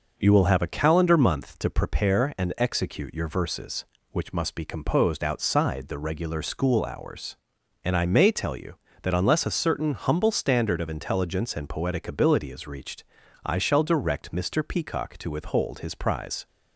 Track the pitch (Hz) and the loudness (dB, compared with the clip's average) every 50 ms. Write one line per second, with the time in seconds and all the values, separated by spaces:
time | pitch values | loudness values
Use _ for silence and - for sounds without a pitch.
0 | _ _ _ _ - 101 101 101 90 92 98 85 87 82 - - - 151 165 180 | _ _ _ _ 4 6 6 8 6 6 4 2 2 -2 -2 2 4 4 6 6
1 | 180 170 175 160 127 95 78 69 - - - - - 90 _ - - - - - | 6 6 6 6 6 4 4 2 -4 -12 -10 -4 -4 2 _ 2 2 4 2 2
2 | 104 98 95 104 127 147 - - 92 87 - - 120 123 - - 92 82 - - | 4 4 4 2 0 0 -2 -2 -2 -2 0 0 -2 -2 0 -4 -4 -4 -4 -8
3 | 71 65 - 80 82 78 - 92 87 - - - 50 - - - - _ _ _ | -8 -6 -4 -4 -4 -2 0 -2 -2 0 -4 -8 -8 -10 -10 -10 -12 _ _ _
4 | _ _ - 92 82 - - 87 - - _ 82 78 - - 78 73 - - - | _ _ -4 -4 -4 -2 -4 -4 -4 -4 _ -8 -8 -6 -6 -4 -2 0 2 2
5 | 98 85 80 - 80 76 76 - - - - 147 160 127 69 67 65 - 80 73 | 2 2 0 0 -2 -4 -2 -2 -4 0 0 2 2 2 -2 -4 -6 -8 -8 -6
6 | 73 78 80 78 82 78 80 80 76 - - - 131 131 123 107 71 60 60 50 | -4 -6 -4 -4 -4 -4 -4 -4 -6 -6 -4 -2 0 2 2 2 0 -2 -6 -10
7 | 50 50 50 - - - - _ _ _ _ _ _ _ _ _ _ 90 90 87 | -12 -14 -14 -12 -14 -14 -14 _ _ _ _ _ _ _ _ _ _ 0 0 2
8 | 87 87 92 120 180 220 214 - - 82 67 55 50 - - _ _ _ _ - | 2 4 6 6 6 6 4 0 -4 -4 -6 -6 -10 -14 -16 _ _ _ _ -6
9 | - 92 87 90 92 110 151 165 - - - - - 170 156 - 156 151 139 - | -2 0 2 4 4 4 4 2 2 -2 -4 0 0 0 0 0 -2 -2 -2 -2
10 | - - 147 180 214 220 - - - - 127 123 113 104 90 80 85 78 80 78 | 0 0 2 2 2 0 0 0 0 2 2 2 2 2 0 -2 -2 -4 -6 -8
11 | - - - 95 92 85 87 92 113 - - - 73 - - 80 85 90 85 85 | -4 -2 0 0 0 0 -2 -4 -4 -2 -4 -8 -6 -6 -6 -4 -4 -4 -4 -4
12 | - - 73 - 120 160 156 110 76 67 65 65 - 73 71 69 67 - - - | -6 -8 -2 0 2 2 2 0 -2 -6 -10 -12 -12 -10 -12 -10 -10 -12 -14 -14
13 | - _ _ _ _ _ _ _ - - 78 90 - - 147 147 156 156 170 147 | -18 _ _ _ _ _ _ _ -4 -2 -2 -2 0 2 2 2 2 2 0 0
14 | 92 82 73 - - - - 90 90 - - 160 151 _ - 175 156 - - 64 | 2 0 -2 -2 -6 -6 -6 -4 -4 -2 -2 -4 -4 _ -4 -4 -4 -4 -6 -6
15 | 57 - - - - 82 76 76 - - - 120 67 - 67 - - 82 - _ | -6 -6 -10 -8 -6 -6 -6 -4 -4 0 0 0 0 0 -6 -8 -10 -10 -8 _
16 | - 113 82 60 50 50 - - - _ _ _ _ _ _ | -2 -2 -2 -2 -4 -8 -10 -12 -12 _ _ _ _ _ _